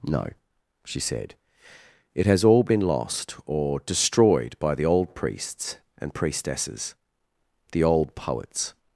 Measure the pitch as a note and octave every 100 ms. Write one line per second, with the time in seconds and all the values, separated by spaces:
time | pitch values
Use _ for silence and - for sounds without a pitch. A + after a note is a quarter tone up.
0 | - D2 G1+ - _ _ _ _ - -
1 | - A1+ G1+ - _ _ - - - _
2 | _ - F#2+ G2 A2 A#2 A#2 A2 F#2 C2+
3 | - - - - - D2+ C#2+ C#2+ - -
4 | - - A2 D2 A#1+ - D2+ C#2 D#2 F2+
5 | F2+ - - G1+ - - - - _ _
6 | D2 - E2 - D#2 C2+ - G#1+ - _
7 | _ _ _ _ _ _ _ E2+ E2 E2
8 | D#2 - - A#1+ - - - _ _